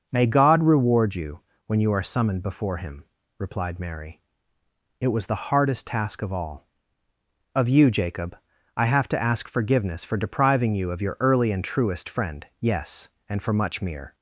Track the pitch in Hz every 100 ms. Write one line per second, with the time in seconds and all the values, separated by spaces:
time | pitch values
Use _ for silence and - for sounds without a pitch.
0 | _ 123 123 135 143 160 160 151 120 120
1 | 110 90 76 73 _ _ - 110 107 101
2 | - 127 113 92 95 - 101 85 82 71
3 | - _ _ _ 98 104 90 87 87 80
4 | 78 - _ _ _ _ _ _ _ _
5 | 127 110 - 107 - 143 139 127 - 117
6 | 104 - 98 92 80 73 _ _ _ _
7 | _ _ _ _ _ 139 120 139 139 107
8 | 87 - 87 - _ _ _ - 117 143
9 | - - 117 117 - 123 107 127 98 82
10 | - 110 104 - 135 135 117 104 90 90
11 | 98 - 131 127 117 95 - - 113 87
12 | - - 92 73 - _ 117 90 71 -
13 | - _ _ 104 - 107 101 - 92 73
14 | 69 _